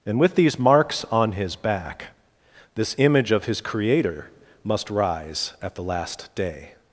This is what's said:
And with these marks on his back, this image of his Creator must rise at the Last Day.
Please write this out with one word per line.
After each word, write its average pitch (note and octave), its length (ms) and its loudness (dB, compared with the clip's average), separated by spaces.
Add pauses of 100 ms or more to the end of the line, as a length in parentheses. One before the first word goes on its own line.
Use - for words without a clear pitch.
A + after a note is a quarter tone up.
And A2 140 -2
with F3+ 160 4
these D#3 220 4
marks C#3 540 4
on A2+ 220 2
his F#2 220 -6
back, F2+ 500 -6 (720)
this A2 220 -4
image C3+ 340 4
of G#2+ 140 2
his A2 160 -4
Creator G#2+ 680 -2 (320)
must G#2 260 -4
rise E2 720 -4
at F#2 140 -10
the F2+ 60 -10
Last F2 540 -8
Day. D#2+ 380 -6 (200)